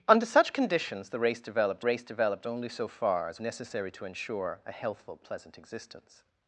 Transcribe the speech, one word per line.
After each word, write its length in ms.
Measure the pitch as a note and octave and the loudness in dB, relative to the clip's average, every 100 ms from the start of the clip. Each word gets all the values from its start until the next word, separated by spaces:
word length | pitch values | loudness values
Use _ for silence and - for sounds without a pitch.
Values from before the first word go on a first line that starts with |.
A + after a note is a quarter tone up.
| - | 8
"Under 180 | A3 | 6
such 280 | A3+ C#4+ E4+ | 8 4 4
conditions 560 | - A#3+ E3+ - G2+ F#2+ | 0 2 0 0 -8 -6
the 100 | A#2+ | 2
race 220 | A#2 A#2 | 2 0
developed 440 | - G#2+ G#2 F#2 | -2 2 2 2
race 220 | A#2+ A#2+ | 0 0
developed 420 | - A2 G#2+ G2 A#2+ | -4 0 0 0 -6
only 220 | A#2+ A#2+ | -6 -8
so 200 | - A2 | -6 -8
far 400 | - A2 F2+ E2 | 0 0 0 -2
as 120 | E2+ | -6
necessary 520 | A2+ - B2 A2 F#2+ | -8 -8 -8 -6 -6
to 120 | - | -8
ensure 560 | G2 F#2 - G#2+ F2+ E2+ - | -12 -10 -6 -4 -4 -6 -12
a 60 | |
healthful 440 | - A#2+ G2+ - D#2+ | -8 -8 -8 -14 -16
pleasant 420 | - F#2+ - F2+ | -12 -12 -12 -20
existence. 680 | - A2 - - _ - _ _ | -14 -14 -14 -20 _ -20 _ _